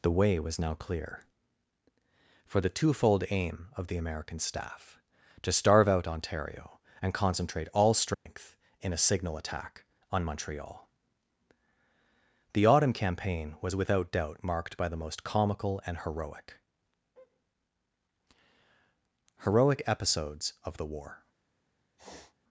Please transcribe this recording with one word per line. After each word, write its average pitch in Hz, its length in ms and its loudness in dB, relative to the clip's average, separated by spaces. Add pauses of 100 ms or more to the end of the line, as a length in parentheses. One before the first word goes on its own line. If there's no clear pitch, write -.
The 85 100 4
way 92 280 4
was 80 200 -4
now 80 140 -2
clear 78 480 -6 (1200)
for - 140 0
the 92 100 2
twofold 113 600 4
aim 87 380 -4 (100)
of 90 100 -6
the 90 80 -6
American 80 420 -6
staff, - 640 -10 (420)
to 110 120 -2
starve 104 340 8
out 92 220 2
Ontario - 720 -8 (200)
and 95 140 -2
concentrate 87 580 0
all 107 220 6
strength - 600 -6 (240)
in 98 120 -2
a 85 60 -2
signal 87 400 0
attack - 480 -10 (260)
on 90 140 0
Montreal. 76 640 -8 (1600)
The 104 120 4
autumn 135 280 6
campaign 87 680 -4
was 95 140 -2
without 95 360 0
doubt 78 320 -4
marked 85 340 -4
by 87 120 -2
the 82 80 -6
most 78 260 -8
comical 101 600 0
and 85 140 -6
heroic 78 560 -8 (3000)
heroic 127 420 4
episodes 78 680 -2 (100)
of - 140 -8
the 82 80 -4
war. 76 380 -12 (1300)